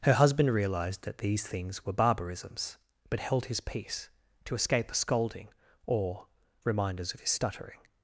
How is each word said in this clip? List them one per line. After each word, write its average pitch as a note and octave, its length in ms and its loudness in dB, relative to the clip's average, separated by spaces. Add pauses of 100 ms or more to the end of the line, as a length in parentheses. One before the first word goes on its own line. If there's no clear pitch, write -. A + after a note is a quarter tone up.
Her C3+ 100 6
husband C#3+ 380 6
realized F#2+ 520 0
that - 160 -8
these G#2 260 0
things F#2 400 -6
were G2 80 -2
barbarisms, G2 840 0 (340)
but A#2 80 -2
held - 280 0
his A#2 140 -4
peace - 480 -8 (380)
to - 80 -4
escape A#2 360 0
a - 40 -10
scolding A2+ 540 0 (360)
or F#2+ 420 -2 (380)
reminders G2 480 0
of - 80 -14
his - 100 -4
stuttering. - 500 -4 (240)